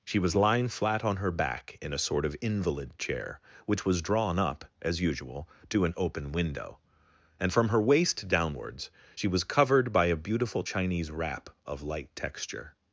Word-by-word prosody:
She 105 - 0
was 90 -1 +1
lying 110 +5 +5
flat 110 -1 0
on 100 -3 +1
her 95 -1 -1
back 85 - -3
in - - -6
a - - -2
sort 75 - +1
of 75 -1 -2
invalid 90 - -2
chair, - - -5 0.3
which 105 -1 -1
was 90 -2 +2
drawn 105 +1 +1
up, 100 - -1 0.2
as 85 +1 -1
usual, 70 -2 -3 0.2
to 105 -4 +3
an 85 - -1
open 70 0 -3
window, 85 -3 -3 0.6
and 95 -1 0
from 115 +1 +4
her 110 0 +4
waist 140 - +4
downwards 85 -5 -1 0.2
she - - -1
was 95 -3 +2
covered 130 +1 +4
by 85 -5 +6
a 85 - +3
beautiful 110 +9 -2
Chinese 90 -5 -2
wrap 80 -3 -5 0.2
of 75 0 -8
light 75 -2 -6
texture. - - -7
90 Hz, 180 wpm, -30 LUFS, 80-110 Hz, 0.6 s, by